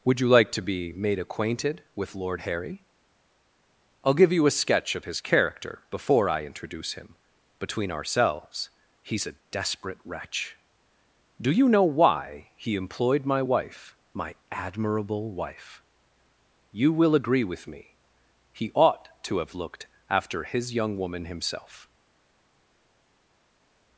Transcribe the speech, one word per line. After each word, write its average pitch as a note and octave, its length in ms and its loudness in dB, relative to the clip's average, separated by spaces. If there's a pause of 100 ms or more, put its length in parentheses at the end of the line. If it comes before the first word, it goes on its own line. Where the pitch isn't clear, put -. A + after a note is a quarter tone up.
"Would B2+ 160 2
you B2+ 80 2
like A#2+ 260 8
to G#2+ 100 -4
be F2 300 -4
made G2 260 0
acquainted A2+ 640 -4 (120)
with G2 200 -6
Lord F#2 260 -4
Harry? F#2+ 460 -6 (1160)
I'll C3+ 120 4
give E3 160 6
you E3 160 4
a C#3 40 6
sketch - 440 0
of F2+ 100 -8
his F2 160 -8
character - 720 0
before G#2+ 360 2
I D#2 160 0
introduce E2 500 -10
him. - 240 -16 (420)
Between F#2+ 320 -4
ourselves, D#2+ 800 -2 (320)
he's - 240 -4
a D#2+ 80 -12 (160)
desperate F#2+ 520 -6
wretch. - 540 -10 (840)
Do B2+ 120 0
you B3 180 4
know G#3 140 6
why C3+ 640 2 (100)
he A2 180 -2
employed B2 520 0
my C3+ 160 0
wife, - 560 -4 (160)
my E2+ 220 -8 (160)
admirable G#2+ 840 -4
wife? - 480 -10 (920)
You C3+ 220 2
will D#3+ 200 4
agree B2+ 300 2
with F2 240 -8
me; - 300 -18 (560)
he A2 220 -6
ought - 480 2
to F#2+ 160 -2
have D#2+ 160 -6
looked E2+ 320 -10 (240)
after F#2 320 -2
his A#2+ 320 -4
young A2 200 -2
woman F2+ 300 -6
himself. - 640 -10 (2000)